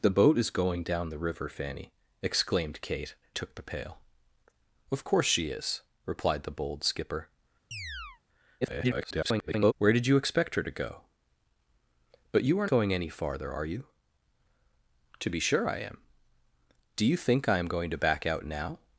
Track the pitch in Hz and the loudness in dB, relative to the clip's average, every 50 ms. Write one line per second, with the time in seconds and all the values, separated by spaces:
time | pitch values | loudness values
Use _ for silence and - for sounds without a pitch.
0 | - 101 92 98 104 143 156 120 113 - - - 90 92 87 87 82 - 87 85 | 4 4 6 8 6 8 6 4 0 0 0 0 0 0 0 -2 -2 -2 -2 -2
1 | 87 82 78 76 82 82 80 - 71 73 - - 71 71 67 - - - _ _ | -2 -4 -6 -4 -4 -4 -4 -4 -8 -10 -6 -6 -6 -6 -6 -8 -12 -14 _ _
2 | _ _ _ _ - - - - - - 104 90 82 76 76 - - - 80 69 | _ _ _ _ -6 -2 -2 -2 0 0 0 0 0 -2 -8 -10 -6 -6 -6 -6
3 | 71 - - _ _ _ _ - - - _ - - - - 71 - 80 - - | -6 -10 -12 _ _ _ _ -8 -8 -8 _ -16 -10 -8 -8 -8 -8 -10 -14 -16
4 | - _ _ _ _ _ _ _ _ _ _ _ _ _ _ _ _ - 135 135 | -20 _ _ _ _ _ _ _ _ _ _ _ _ _ _ _ _ -6 -6 -6
5 | - - - 180 143 - - - 80 73 64 52 - - - - _ _ _ _ | -2 2 2 2 4 2 0 0 0 -2 -6 -6 -6 -6 -8 -8 _ _ _ _
6 | _ - 87 - - 87 78 76 - 80 76 - 76 73 73 - - - - - | _ -8 -6 0 0 0 0 0 -4 -8 -6 -6 -6 -6 -6 -4 -4 -4 -2 -4
7 | - _ 76 78 - _ _ _ _ _ _ _ _ _ - 1077 1077 960 1077 1077 | -6 _ -6 -6 -6 _ _ _ _ _ _ _ _ _ -10 -10 -10 -10 -10 -10
8 | 1077 1077 1047 932 _ _ _ _ _ _ _ _ - - - - - 123 - - | -10 -12 -16 _ _ _ _ _ _ _ _ _ -6 -6 -4 -2 0 0 0 0
9 | - - - 80 76 - 117 107 - - 104 107 104 104 - _ 104 104 113 120 | -4 -4 -4 -4 0 0 0 -2 0 -2 0 4 4 4 4 _ 4 6 6 6
10 | 120 127 139 139 139 - - 165 170 - - - 82 - - - 67 - - - | 6 6 4 4 4 2 0 0 0 2 0 -2 -2 -2 -4 -6 -6 -6 -8 -14
11 | - _ _ _ _ _ _ _ _ _ _ _ _ _ _ _ _ _ _ _ | -18 _ _ _ _ _ _ _ _ _ _ _ _ _ _ _ _ _ _ _
12 | _ _ - _ _ _ - 107 110 127 170 202 208 175 139 120 107 98 95 90 | _ _ -20 _ _ _ 2 2 4 4 2 2 2 2 2 2 4 2 2 0
13 | 87 78 - - 87 73 69 69 73 67 67 69 78 80 87 - - _ _ _ | -2 -6 -6 -4 -4 -4 -4 -4 -6 -6 -4 -4 -4 -4 -4 -6 -8 _ _ _
14 | _ _ _ _ _ _ _ _ _ _ _ _ _ _ _ _ _ _ _ _ | _ _ _ _ _ _ _ _ _ _ _ _ _ _ _ _ _ _ _ _
15 | _ _ - _ - 107 85 82 - - 143 175 233 - - - 107 104 - - | _ _ -16 _ -4 -2 -2 0 0 2 2 2 2 0 -4 -4 -8 -10 -12 -16
16 | _ _ _ _ _ _ _ _ _ _ _ _ _ _ _ _ _ _ _ - | _ _ _ _ _ _ _ _ _ _ _ _ _ _ _ _ _ _ _ 2
17 | 107 120 170 175 - - 120 135 - - 101 87 87 85 85 85 85 85 80 76 | 2 4 2 2 4 4 2 4 4 2 2 2 2 0 -2 -2 -2 -2 -2 2
18 | - 78 78 76 - 82 80 - - 76 78 73 76 - 156 - _ _ _ | 2 2 2 2 0 -2 -2 -2 -4 -6 -6 -4 -4 -6 -8 -10 _ _ _